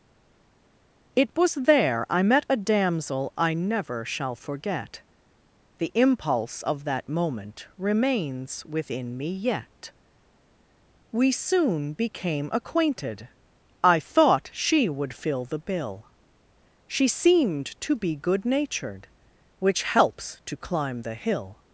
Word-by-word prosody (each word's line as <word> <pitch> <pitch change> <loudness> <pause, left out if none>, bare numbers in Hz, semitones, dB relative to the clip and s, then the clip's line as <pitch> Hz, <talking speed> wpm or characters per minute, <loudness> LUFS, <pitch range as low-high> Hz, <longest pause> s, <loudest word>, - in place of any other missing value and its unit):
It 265 +1 +4
was 350 0 +4
there 255 - +4
I 180 +2 +3
met 265 +8 +5
a 270 - +4
damsel 170 - 0
I 165 -1 +2
never 175 - -2
shall 130 +1 -4
forget, 145 - -7 0.8
The 165 - -3
impulse 215 - +2
of 145 -2 -3
that 135 -3 -3
moment 130 -10 -4
remains 195 - -1
within 130 -6 -5
me 145 +7 -5
yet. 205 +7 -5 1.2
We 255 +4 +4
soon 245 - +1
became 165 -9 -3
acquainted, 230 - -1 0.6
I 175 -2 +8
thought 315 - +4
she 290 - +3
would 140 -3 -5
fill 135 -1 -3
the 140 +5 -5
bill, 150 - -6 0.8
She 270 -1 +2
seemed 245 - +3
to 300 - 0
be 180 -8 -2
good 180 +8 -1
natured, 255 - -2 0.5
which 190 -1 +2
helps - - +2
to - - -6
climb 140 -9 -4
the 115 -1 -7
hill. 115 - -4
170 Hz, 120 wpm, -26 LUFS, -, 1.2 s, I